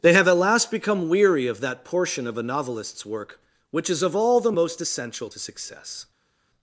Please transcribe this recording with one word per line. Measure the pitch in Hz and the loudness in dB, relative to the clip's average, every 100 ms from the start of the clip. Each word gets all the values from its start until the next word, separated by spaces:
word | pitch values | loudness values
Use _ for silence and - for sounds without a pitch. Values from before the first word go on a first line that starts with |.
They | 170 | 8
have | 180 185 | 6 6
at | 175 | 4
last | 190 233 - | 4 2 0
become | 220 202 202 160 | -4 -2 -2 0
weary | 190 202 156 123 | 4 4 4 0
of | 107 | -4
that | 127 123 | -6 -8
portion | - 175 175 - | -4 -2 -2 -4
of | 120 113 | -6 -6
a | |
novelist's | 117 139 127 113 101 - | -6 -6 -6 -8 -10 -14
work | 104 107 101 - _ _ _ | -10 -10 -10 -20 _ _ _
which | 156 160 | -6 -4
is | 160 | -2
of | 180 | 0
all | 185 233 240 | 2 4 4
the | 220 | 2
most | 185 170 - | 2 0 -2
essential | 165 - 120 - 113 | -8 -6 -8 -10 -12
to | 104 | -12
success. | - - - - - - - _ _ _ _ _ | -14 -14 -16 -16 -16 -18 -18 _ _ _ _ _